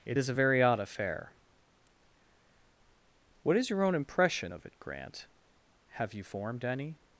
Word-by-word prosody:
It -, -, -3 dB
is 135 Hz, -1 st, +2 dB
a -, -, -1 dB
very 135 Hz, 0 st, +5 dB
odd 120 Hz, -2 st, +6 dB
affair. 100 Hz, -, -5 dB, 2.1 s
What -, -, +4 dB
is 255 Hz, +2 st, +2 dB
your 195 Hz, -3 st, 0 dB
own 190 Hz, -2 st, +4 dB
impression 150 Hz, -, +1 dB
of 90 Hz, -, -14 dB
it, -, -, -17 dB
Grant? 70 Hz, -1 st, -11 dB, 0.7 s
Have 110 Hz, -2 st, -4 dB
you 100 Hz, -2 st, -10 dB
formed 110 Hz, +6 st, -7 dB
any?" 140 Hz, +5 st, -4 dB
125 Hz, 150 wpm, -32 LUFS, 105-150 Hz, 2.1 s, odd